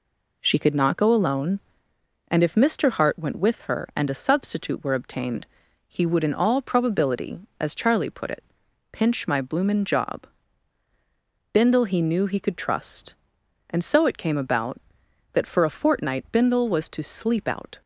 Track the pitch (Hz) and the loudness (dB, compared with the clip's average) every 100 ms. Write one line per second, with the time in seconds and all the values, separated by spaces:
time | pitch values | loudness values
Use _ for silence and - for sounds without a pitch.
0 | _ _ _ _ - 156 151 143 135 - | _ _ _ _ -2 2 2 2 0 2
1 | 214 233 160 135 151 202 _ _ _ _ | 2 4 2 0 -2 -4 _ _ _ _
2 | _ _ _ 165 170 220 294 - 277 - | _ _ _ 2 4 4 2 4 0 4
3 | 151 - 156 - 196 - - 131 - - | 2 2 -4 0 0 0 -4 -4 -4 -4
4 | 147 - - 277 - 160 - - 143 131 | -2 -2 0 0 0 -8 -6 -4 -2 -2
5 | - - 123 117 - _ _ _ _ - | -4 -6 -4 -6 -10 _ _ _ _ -2
6 | 170 170 156 - 190 262 - 247 247 180 | 0 2 0 0 0 0 0 0 0 0
7 | 139 127 - - 196 _ 151 - 233 226 | 0 0 -6 -10 -14 _ -6 -2 0 0
8 | 147 - - - _ _ _ _ _ - | -2 -6 -8 -8 _ _ _ _ _ 0
9 | 233 233 - 139 131 170 196 208 196 139 | 0 0 -2 -2 -2 -2 0 0 0 0
10 | - - - _ _ _ _ _ _ _ | -2 -8 -14 _ _ _ _ _ _ _
11 | _ _ _ _ _ 208 240 247 220 185 | _ _ _ _ _ 2 4 4 2 0
12 | 160 170 196 190 - 175 - 87 - - | 0 0 -2 -2 -4 -4 -4 -4 -6 -16
13 | - _ _ _ _ _ _ 175 - 302 | -18 _ _ _ _ _ _ -4 2 2
14 | 320 - 165 147 131 120 117 - _ _ | 2 -2 -4 -2 0 -2 -2 -8 _ _
15 | _ _ _ - - - 160 - 202 - | _ _ _ -4 0 0 0 2 0 0
16 | 147 131 - 226 247 247 240 165 - - | -2 -4 -2 2 2 2 0 -2 -4 -10
17 | 151 - 226 233 - - - - | -10 -6 -2 -2 -2 -6 -10 -20